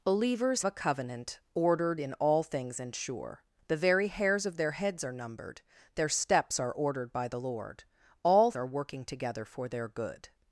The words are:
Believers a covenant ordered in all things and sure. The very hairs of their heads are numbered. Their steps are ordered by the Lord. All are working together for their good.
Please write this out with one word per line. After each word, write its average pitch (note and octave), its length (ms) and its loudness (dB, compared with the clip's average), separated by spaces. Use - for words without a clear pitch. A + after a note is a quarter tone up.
Believers A#3+ 600 2
a G3 60 2
covenant B2+ 680 -4
ordered E3+ 480 2
in C3+ 160 -6
all D3+ 300 4
things B2+ 340 -6
and B2 160 -8
sure. C2+ 480 -8
The - 80 0
very F#3 320 4
hairs G3+ 380 0
of F3+ 100 -4
their D#3 160 0
heads F3 320 -4
are C3 80 -6
numbered. A#2+ 520 -10
Their D#3 120 0
steps - 540 2
are B2 100 0
ordered C3+ 400 -2
by B2 160 -2
the B2 140 -6
Lord. A#2 420 -8
All G#3+ 320 8
are B2+ 100 -2
working C3+ 400 -6
together B2 400 -6
for B2 240 -8
their A#2 180 -4
good. G#2+ 420 -8